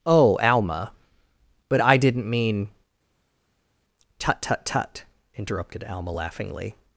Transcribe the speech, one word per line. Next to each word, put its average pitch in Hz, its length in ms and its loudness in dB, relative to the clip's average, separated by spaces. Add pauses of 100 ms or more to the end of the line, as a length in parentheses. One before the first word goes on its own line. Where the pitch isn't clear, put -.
"Oh, 151 340 6
Alma, 104 540 0 (760)
but 131 120 2
I 131 160 6
didn't 123 320 0
mean" 110 400 -2 (1500)
"Tut, - 240 -2
tut, - 220 -4
tut!" - 400 -6 (300)
interrupted 98 500 -8
Alma 90 280 -8
laughingly. 85 680 -8 (200)